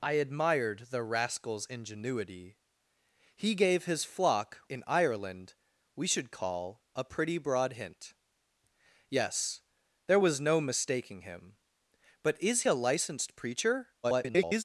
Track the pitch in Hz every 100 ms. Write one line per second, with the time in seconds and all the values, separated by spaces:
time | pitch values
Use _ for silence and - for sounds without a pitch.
0 | 143 151 139 147 160 151 113 104 120 127
1 | 113 113 120 - 120 107 - 123 107 107
2 | 113 123 95 92 90 _ _ _ _ _
3 | _ _ _ _ 208 202 190 180 175 160
4 | - - 180 107 107 - _ 131 - 160
5 | 165 107 98 92 92 _ _ _ _ -
6 | 185 - 123 - 92 87 90 110 _ 131
7 | 131 - 156 170 143 127 131 120 95 -
8 | - _ _ _ _ _ _ _ _ _
9 | _ 131 104 - - - _ _ _ _
10 | - 196 185 139 151 160 143 123 - 127
11 | - 95 90 87 90 104 _ _ _ _
12 | _ _ 156 - 185 233 247 143 120 156
13 | - 143 - - 120 123 226 262 240 _
14 | 120 127 127 127 185 220